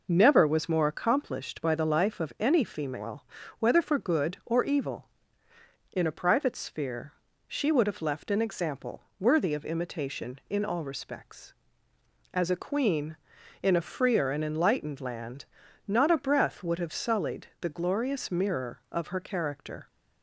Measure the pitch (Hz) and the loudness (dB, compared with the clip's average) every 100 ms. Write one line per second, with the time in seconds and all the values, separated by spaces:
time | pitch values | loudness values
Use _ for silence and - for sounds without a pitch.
0 | - 170 233 269 156 156 - 160 151 - | 2 6 8 8 6 2 2 2 2 0
1 | - 277 - 123 - - 165 156 160 151 | 0 0 0 -8 -6 -4 0 0 2 2
2 | 202 - 156 - 226 330 220 - 139 120 | 0 -2 -8 -2 2 2 2 -4 -6 -6
3 | 107 110 _ - - - 220 320 - 277 | -6 -8 _ -18 -18 -2 2 2 2 -2
4 | - 160 151 180 - 240 - 285 156 110 | 0 0 0 -4 0 0 2 0 -2 -8
5 | - _ _ _ _ - - _ _ 185 | -12 _ _ _ _ -20 -20 _ _ -2
6 | 165 - 175 233 247 - - - 135 120 | -2 0 2 4 2 -2 -10 -6 -4 -6
7 | 143 _ _ _ _ - 285 294 202 - | -10 _ _ _ _ -4 2 2 2 0
8 | 156 147 - 208 220 - 165 135 120 - | -2 -2 -2 0 0 -2 -4 -2 -8 -10
9 | _ _ 196 311 190 147 143 165 170 - | _ _ 2 4 2 -2 -2 -4 -4 -4
10 | 139 - 113 131 _ 202 208 175 143 135 | -6 -6 -8 -10 _ -4 -2 -2 -4 -8
11 | - 120 - - - _ _ _ _ _ | -10 -12 -12 -20 -20 _ _ _ _ _
12 | _ _ _ 180 170 180 - 285 254 156 | _ _ _ -2 0 -2 -2 2 2 2
13 | 151 160 _ - - - 196 175 - - | -2 -10 _ -20 -20 -2 2 2 0 0
14 | 254 220 135 147 151 156 175 254 151 139 | 2 4 2 0 -2 2 2 2 -4 -6
15 | 131 117 117 135 - _ - _ - 214 | -6 -6 -8 -10 -16 _ -20 _ -2 0
16 | 311 330 269 285 185 - 175 170 165 - | 2 2 2 2 2 -2 -4 -2 -4 -4
17 | - 220 147 135 - _ 170 147 175 202 | -2 0 0 -4 -12 _ -6 -2 -2 0
18 | 262 277 - 175 202 147 123 - _ 170 | -2 -4 -4 -2 0 0 -4 -8 _ -6
19 | 160 180 180 185 156 143 - - - _ | -4 -6 -4 -2 -2 -4 -10 -12 -12 _
20 | _ _ | _ _